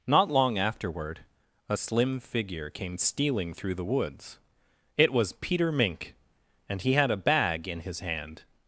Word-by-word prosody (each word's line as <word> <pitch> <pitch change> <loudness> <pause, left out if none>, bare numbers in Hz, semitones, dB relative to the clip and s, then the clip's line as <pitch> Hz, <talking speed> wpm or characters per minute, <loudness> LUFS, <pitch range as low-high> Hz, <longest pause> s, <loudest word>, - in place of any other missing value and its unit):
Not 155 +9 +6
long 130 -6 +3
afterward 85 -6 -3 0.5
a - - +1
slim 125 +3 0
figure 95 -11 -5
came 90 -1 -7
stealing 105 - +1
through 95 +2 -5
the 90 -1 -6
woods. - - -3 0.6
It 155 -1 +7
was 115 -7 +2
Peter 170 -2 0
Mink; 120 - 0 0.5
and 100 -2 -4
he 130 +6 +2
had 140 -3 +5
a - - +1
bag 85 -2 +2
in 85 -1 -5
his 85 -1 -7
hand. 80 -3 -6
100 Hz, 160 wpm, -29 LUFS, 85-130 Hz, 0.6 s, It